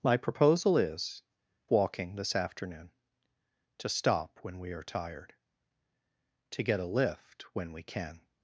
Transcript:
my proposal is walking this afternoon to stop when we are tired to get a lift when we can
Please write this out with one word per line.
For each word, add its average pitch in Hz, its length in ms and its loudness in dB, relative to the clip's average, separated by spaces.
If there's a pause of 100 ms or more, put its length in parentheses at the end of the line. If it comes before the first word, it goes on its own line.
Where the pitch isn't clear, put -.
my 123 140 4
proposal 165 600 4
is 80 420 -2 (480)
walking 98 460 2
this 101 220 -4
afternoon 87 540 -6 (880)
to - 100 -6
stop 87 540 0
when 92 160 -8
we 90 120 -8
are 82 120 -8
tired 85 500 -10 (1160)
to - 120 -4
get 104 160 2
a 90 60 -4
lift 98 580 -4 (100)
when 85 200 -6
we 82 100 -12
can 82 420 -10 (180)